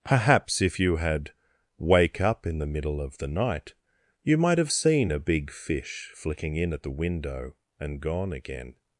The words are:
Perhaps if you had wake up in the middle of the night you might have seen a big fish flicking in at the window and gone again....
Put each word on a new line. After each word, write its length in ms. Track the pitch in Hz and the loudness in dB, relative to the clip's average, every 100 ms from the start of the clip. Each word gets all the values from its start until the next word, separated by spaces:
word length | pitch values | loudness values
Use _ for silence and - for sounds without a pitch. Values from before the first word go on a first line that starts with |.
Perhaps 580 | - 131 110 127 - - | 2 2 6 4 2 0
if 180 | 92 - | 0 2
you 180 | 92 80 | 2 2
had 340 | 82 78 73 _ _ _ _ _ | 0 -2 -4 _ _ _ _ _
wake 420 | 80 90 87 - | 4 6 6 2
up 260 | 95 - | 0 0
in 140 | 87 78 | -4 -4
the 60 | |
middle 340 | 73 73 76 73 | -4 -2 -4 -4
of 160 | 69 - | -6 -8
the 100 | 69 | -6
night 460 | 80 123 76 - _ _ _ _ _ | -2 -2 -4 -10 _ _ _ _ _
you 140 | - 156 | 2 4
might 200 | 170 170 | 4 2
have 160 | 151 | 2
seen 400 | - 156 151 101 | 2 4 4 2
a 80 | 73 | 0
big 320 | 73 80 71 | 0 0 -2
fish 600 | - - 71 - - - | -14 -4 -4 -4 -14 -16
flicking 400 | - 80 73 78 | -10 -8 -6 -4
in 180 | 78 87 | -2 -2
at 120 | 76 | -4
the 80 | 73 | -8
window 640 | 69 87 85 71 65 65 _ _ _ | -4 -4 -2 -6 -8 -10 _ _ _
and 220 | 76 71 | -10 -6
gone 320 | 76 85 95 | -4 -4 -4
again.... 420 | 69 - 65 62 - _ | -8 -10 -12 -12 -18 _